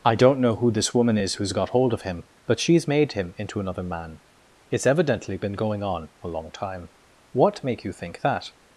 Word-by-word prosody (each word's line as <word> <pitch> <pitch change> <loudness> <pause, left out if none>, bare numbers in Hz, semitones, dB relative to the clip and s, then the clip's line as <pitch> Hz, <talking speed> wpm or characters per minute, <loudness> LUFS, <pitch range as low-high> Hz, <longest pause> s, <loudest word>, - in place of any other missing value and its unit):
I 115 - +5
don't 130 +3 +7
know 120 -3 +3
who 120 0 +2
this 110 -2 +1
woman 120 -3 +4
is 100 -3 +1
who's 100 -1 -3
got - - -1
hold 125 0 +3
of 115 - -2
him, 90 -3 -7 0.2
but - - +2
she's 165 -1 +4
made 145 -1 +3
him 95 -4 -5
into 105 +1 -6
another 90 -2 -5
man. 85 -3 -9 0.5
It's - - -1
evidently 125 - +2
been 100 +1 -5
going 105 -1 -3
on 85 -6 -5
a 90 - -9
long 80 -1 -8
time." 95 -4 -9 0.4
"What - - +3
make - - -4
you - - -6
think - - -12
that?" - - -1
105 Hz, 220 wpm, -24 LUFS, 90-120 Hz, 0.5 s, don't